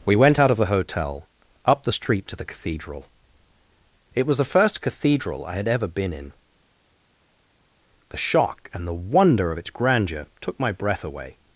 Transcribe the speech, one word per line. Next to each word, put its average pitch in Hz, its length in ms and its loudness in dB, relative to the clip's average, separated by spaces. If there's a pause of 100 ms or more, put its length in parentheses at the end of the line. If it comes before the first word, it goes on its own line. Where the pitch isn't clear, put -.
We 101 120 2
went 139 260 6
out 139 100 6
of 120 80 2
the 107 100 2
hotel, 82 600 -4 (380)
up 139 180 2
the - 80 -2
street - 380 -2
to - 80 -14
the - 100 -12
cathedral. 76 640 -10 (1040)
It 127 140 0
was 143 100 0
the 135 80 0
first - 380 2
cathedral 127 640 -2
I 87 100 -8
had 101 120 -4
ever 113 200 0
been 90 260 -4
in. 71 200 -12 (1800)
The - 60 -10
shock - 540 0
and 90 160 -8
the 85 60 -4
wonder 101 580 4
of 80 60 -6
its - 140 -12
grandeur 104 560 0 (140)
took - 180 -6
my 123 120 0
breath 101 320 -4
away. 69 340 -12 (180)